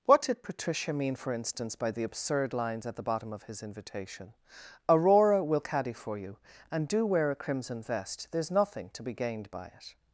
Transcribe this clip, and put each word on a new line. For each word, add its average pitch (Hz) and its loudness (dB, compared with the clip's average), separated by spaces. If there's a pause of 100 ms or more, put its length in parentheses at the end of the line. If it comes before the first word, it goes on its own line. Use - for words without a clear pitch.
What 254 8
did - -2
Patricia - -4
mean, 139 -2
for 131 -6
instance, 117 -4
by 117 0
the 117 -2
absurd 135 -2
lines 117 -4
at 117 -6
the 110 -8
bottom 113 -2
of 107 -10
his 107 -12
invitation? 101 -10 (560)
"Aurora 196 8
will 151 2
caddy 131 -2
for 107 -6
you; 98 -10 (340)
and 156 -2
do 220 2
wear 165 2
a 139 0
crimson 127 -4
vest - -6
there's 165 -2
nothing 180 0
to - -14
be 117 -6
gained 110 -6
by 92 -10
it." - -20 (200)